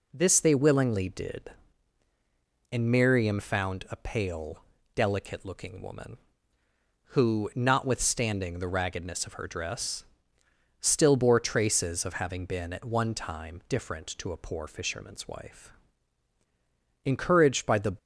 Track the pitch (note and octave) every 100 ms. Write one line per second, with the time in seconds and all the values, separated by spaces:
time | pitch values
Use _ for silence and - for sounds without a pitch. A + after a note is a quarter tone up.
0 | _ C3 F3+ - D#3+ C#3 D3+ C3+ C3 G#2
1 | F#2 - F2+ - - - _ _ _ _
2 | _ _ _ _ _ _ _ B2 A#2 B2
3 | B2+ B2+ G#2+ G2+ - G#2+ F#2+ F#2+ - -
4 | - A#2 F#2+ E2 D#2 E2 _ _ _ -
5 | G#2+ G2+ - F2+ F#2+ F2 F#2 F#2+ G2 -
6 | A2 A#2 _ _ _ _ _ _ _ _
7 | _ D3 A#2+ A2 G#2 B2+ B2 C3+ C3 A#2+
8 | - - A2+ G2+ F2+ F2 F2+ F#2 F2+ F2+
9 | F2 E2+ - - F2+ E2+ E2 A2+ - -
10 | _ _ _ _ _ _ _ _ - -
11 | D3 C3+ B2 A#2 - A#2+ G#2+ - F2 E2+
12 | F#2+ - F2+ F2+ F2+ F#2 E2+ F2 B2+ A2+
13 | A2+ A2 - D#2+ D#2+ E2+ _ B2 - D#2+
14 | D#2+ - G2 D#2+ - E2+ D2+ - - G2+
15 | G#2 - - - - - - - _ _
16 | _ _ _ _ _ _ _ _ _ _
17 | - C3 - F3 D3+ - - G#2+ G#2 F#2